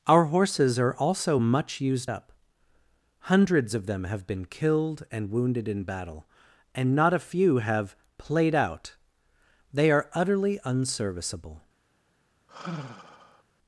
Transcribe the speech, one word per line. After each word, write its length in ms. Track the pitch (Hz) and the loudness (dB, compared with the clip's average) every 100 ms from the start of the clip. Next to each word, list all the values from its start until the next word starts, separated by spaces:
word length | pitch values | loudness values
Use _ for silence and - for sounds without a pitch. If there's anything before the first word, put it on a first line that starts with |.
| - | 6
Our 180 | 165 | 6
horses 540 | 160 175 190 - 135 120 | 6 2 0 2 2 4
are 160 | 120 | 0
also 440 | - 147 190 - 143 | 0 -2 -2 0 2
much 440 | 117 131 - - | 2 2 -2 -4
used 300 | 135 131 127 | -2 -2 -4
up. 260 | 98 _ _ _ _ _ _ _ _ _ _ | -10 _ _ _ _ _ _ _ _ _ _
Hundreds 520 | - 190 190 170 117 | 2 4 6 4 2
of 120 | 110 | -4
them 180 | 98 95 | -4 -4
have 240 | 90 104 92 | -4 -6 -6
been 160 | 95 | -6
killed 640 | 90 - 156 156 160 151 - | -8 -4 0 0 -2 -8 -10
and 220 | 113 104 | -8 -4
wounded 380 | 117 123 120 107 | -2 0 -2 -4
in 140 | 101 | -6
battle, 440 | 95 95 90 78 - _ _ _ _ | -6 -8 -8 -14 -18 _ _ _ _
and 200 | - 127 | -2 0
not 200 | 139 165 | 2 2
a 60 | 175 | 0
few 400 | - 175 185 127 | -4 0 2 2
have 360 | 110 107 101 - _ - | 2 -2 -2 -10 _ -20
"played 360 | - 156 165 | -4 0 2
out," 420 | 151 101 78 - - _ _ _ _ _ _ _ | 2 0 -4 -16 -20 _ _ _ _ _ _ _
they 180 | 135 156 | 2 4
are 180 | 143 - | 4 0
utterly 460 | 165 180 196 202 196 | -2 0 2 0 -2
unserviceable. 1000 | 127 127 131 - 101 87 - 90 82 80 _ _ _ _ _ _ _ _ _ - 180 160 131 101 - - - _ _ _ | -2 -2 -2 -2 -4 -4 -8 -10 -12 -18 _ _ _ _ _ _ _ _ _ -14 -10 -10 -12 -16 -20 -20 -20 _ _ _